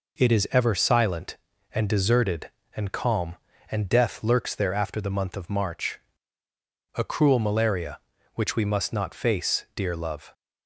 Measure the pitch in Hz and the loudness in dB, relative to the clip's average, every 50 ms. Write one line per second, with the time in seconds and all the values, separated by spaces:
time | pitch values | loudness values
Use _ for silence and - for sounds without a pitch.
0 | _ _ _ - 127 117 117 107 98 - - 127 117 120 101 - - - 127 120 | _ _ _ 2 4 6 6 4 2 2 2 2 2 2 0 0 2 2 4 4
1 | 117 101 90 85 90 - - _ _ _ _ _ _ _ - 120 110 98 107 101 | 4 2 0 -4 -8 -10 -16 _ _ _ _ _ _ _ -2 -2 0 2 2 0
2 | 95 104 120 123 117 95 87 78 - - _ _ _ _ - - 104 95 - - | 2 4 4 4 4 0 -2 -4 -6 -14 _ _ _ _ -6 -6 -6 -4 -6 -4
3 | - 120 113 95 87 82 85 _ _ _ _ _ _ - - 107 104 92 120 120 | -2 -2 0 0 -2 -6 -8 _ _ _ _ _ _ -6 -4 -4 0 2 4 4
4 | 120 104 - - - 110 120 123 - - - - 104 92 95 104 104 - - 110 | 4 2 -2 -6 0 0 0 0 0 -4 -4 -2 -2 -2 0 -2 -2 -2 -4 -4
5 | 95 101 98 98 98 92 - 101 87 - 101 101 101 87 82 - - - - - | -4 -2 -2 -2 -2 -2 -4 -8 -6 -4 -2 -2 -2 -4 -6 -6 -8 -8 -8 -10
6 | _ _ _ _ _ _ _ _ _ _ _ _ _ _ _ _ _ _ _ - | _ _ _ _ _ _ _ _ _ _ _ _ _ _ _ _ _ _ _ -6
7 | 110 - - - 156 143 135 120 110 104 104 110 113 110 101 90 82 73 71 - | -4 -4 0 2 4 4 4 4 2 0 0 2 0 0 0 -2 -4 -6 -8 -12
8 | _ _ _ _ _ _ _ - 110 - - 113 107 101 104 101 - - - 110 | _ _ _ _ _ _ _ -4 -2 -2 0 0 0 0 0 0 -2 -2 -2 -4
9 | 98 87 - - - 120 107 90 - - - - - _ _ - 98 90 85 82 | -4 -4 -6 -2 0 0 0 0 -2 -4 -4 -4 -6 _ _ -4 -4 -4 -4 -4
10 | 82 80 78 76 - - _ _ _ _ _ _ _ | -4 -6 -6 -8 -10 -20 _ _ _ _ _ _ _